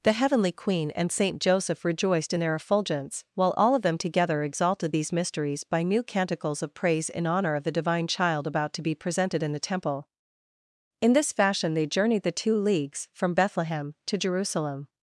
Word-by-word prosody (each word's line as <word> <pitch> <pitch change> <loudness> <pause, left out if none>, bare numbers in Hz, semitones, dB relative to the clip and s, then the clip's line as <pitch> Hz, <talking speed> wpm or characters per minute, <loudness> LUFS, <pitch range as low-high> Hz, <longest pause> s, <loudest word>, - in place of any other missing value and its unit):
The 220 - +6
heavenly 245 -5 +3
Queen 170 -3 -2
and 170 0 -1
saint 195 -4 0
Joseph 185 -3 +2
rejoiced 170 -1 +1
in 175 - 0
their 165 -2 0
effulgence, 160 -4 -1
while 185 -3 +3
all 220 +6 +6
of 275 - +2
them 165 -4 +1
together 170 -3 +1
exalted 170 +3 -1
these 160 +1 -1
mysteries 150 -4 -2
by 165 -1 -1
new 210 +7 +1
canticles 170 -8 -3
of 155 -2 -6
praise 160 -4 0
in 170 -1 -4
honor 165 -2 +1
of 145 - -4
the 165 - -1
divine 170 +1 0
Child 165 -4 +1
about 150 -1 -2
to 170 - -5
be 160 0 -1
presented 180 +1 -1
in 150 -2 -2
the 150 - -5
temple. 150 -7 -4 0.9
In 230 +2 +6
this 300 +2 +4
fashion 195 -5 +2
they 155 -1 +2
journeyed 195 +6 +2
the 175 - +1
two 220 +5 +1
leagues 185 -9 -1
from 180 -2 -1
Bethlehem 165 -6 0
to 205 - 0
Jerusalem. 175 -7 -2
175 Hz, 190 wpm, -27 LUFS, 155-190 Hz, 0.9 s, The